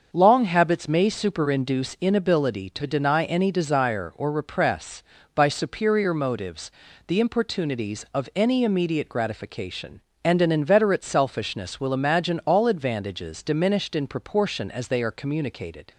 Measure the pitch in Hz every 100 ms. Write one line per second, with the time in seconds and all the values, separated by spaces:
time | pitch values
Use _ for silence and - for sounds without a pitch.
0 | _ 165 190 254 214 175 170 170 - 160
1 | 208 - 208 190 143 135 131 131 131 -
2 | 185 202 185 165 135 101 95 - 143 147
3 | 143 156 160 175 190 180 147 143 127 104
4 | 85 - 143 151 - - 147 87 - -
5 | _ - _ - 147 - 160 - 214 214
6 | 196 160 135 113 92 82 - - - -
7 | - 180 233 240 220 - 156 123 104 104
8 | - 139 127 185 233 254 233 185 175 156
9 | - 123 110 104 104 - 92 - - -
10 | _ _ 165 175 170 156 143 208 208 185
11 | - 156 135 - 104 113 92 - 135 131
12 | 143 170 175 170 - 185 240 180 127 110
13 | 98 92 85 78 - 151 185 202 - 160
14 | 139 123 - 208 202 - 98 120 123 123
15 | 117 - 139 156 135 - 87 80 71